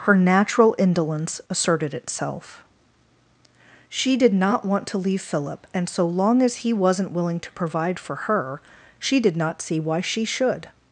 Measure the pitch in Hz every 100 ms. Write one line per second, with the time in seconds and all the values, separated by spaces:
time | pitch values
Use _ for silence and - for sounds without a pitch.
0 | - 196 180 190 208 - 220 - 190 175
1 | 156 156 160 - - 185 - 160 151 143
2 | - - 143 135 - - _ _ _ _
3 | _ _ _ _ _ _ - - _ -
4 | 254 262 240 190 190 240 190 196 156 202
5 | 185 190 - 160 143 - - 185 175 -
6 | 170 175 202 247 247 - 233 226 185 185
7 | 185 170 175 170 - - 165 160 165 180
8 | - 139 - 208 131 143 _ - - _
9 | - 269 214 165 160 - - 160 156 165
10 | - 220 220 - 262 175 - _ _